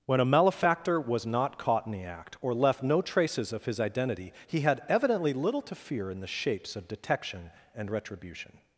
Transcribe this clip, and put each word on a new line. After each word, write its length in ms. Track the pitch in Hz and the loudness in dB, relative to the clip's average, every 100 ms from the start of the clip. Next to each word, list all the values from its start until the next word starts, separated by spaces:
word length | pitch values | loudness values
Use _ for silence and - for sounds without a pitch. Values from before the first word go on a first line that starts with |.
When 140 | - 131 | 2 4
a 60 | |
malefactor 720 | 127 147 185 - 175 170 - 170 | 6 6 6 4 2 2 0 0
was 260 | 120 117 | 0 -2
not 340 | 110 120 135 - | 0 0 0 -2
caught 260 | - 113 | 2 2
in 60 | 113 | 0
the 120 | 101 | -8
act, 340 | 90 85 - - | -8 -12 -14 -6
or 120 | 131 | -2
left 280 | 120 139 127 | 4 2 4
no 200 | 131 160 | 2 2
traces 520 | 180 190 160 - 107 | 2 0 0 -2 -4
of 120 | 113 | -4
his 140 | - 110 | -4 -2
identity, 540 | 107 123 131 92 92 - - | -2 0 -2 -4 -8 -16 -4
he 140 | 160 | 0
had 220 | 147 127 - | 2 2 2
evidently 440 | 214 262 214 156 | 2 4 2 2
little 280 | 131 165 277 | 0 0 -2
to 120 | - | -6
fear 340 | - - 123 95 | -14 -6 -4 -4
in 120 | 95 | -6
the 60 | 95 | -8
shapes 500 | - 139 101 - 107 | -4 -2 -2 -6 -12
of 100 | 87 | -10
detection 640 | 107 - - - 95 85 - _ | -12 -2 -2 -2 -12 -14 -18 _
and 160 | 120 101 | -10 -4
retribution. 680 | 104 - 95 90 80 - - _ | -4 -4 -12 -12 -14 -16 -20 _